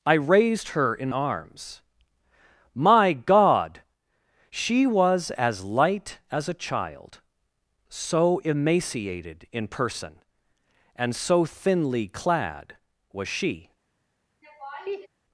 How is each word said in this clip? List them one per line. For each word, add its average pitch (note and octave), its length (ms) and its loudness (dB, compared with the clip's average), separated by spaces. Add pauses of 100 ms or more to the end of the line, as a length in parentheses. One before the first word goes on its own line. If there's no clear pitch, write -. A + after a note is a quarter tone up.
I D3+ 100 2
raised G3 560 2
her B2+ 260 0
in C3 160 -4
arms: B2 680 -6 (920)
my F#3+ 400 6
God! C3 680 4 (680)
she B3+ 380 0
was F#3 440 2
as A#2 300 -2
light C#3+ 560 -2 (140)
as D3+ 160 -6
a F3 80 -8
child, - 680 -8 (680)
so F3 520 0
emaciated B2 1120 -4
in A2 160 -6
person F#2+ 480 -6 (800)
and A#2+ 180 -2
so F3 320 2
thinly C#3 640 -2
clad F#2+ 680 -6 (360)
was F#2+ 140 -8
she! G2 420 -6 (1600)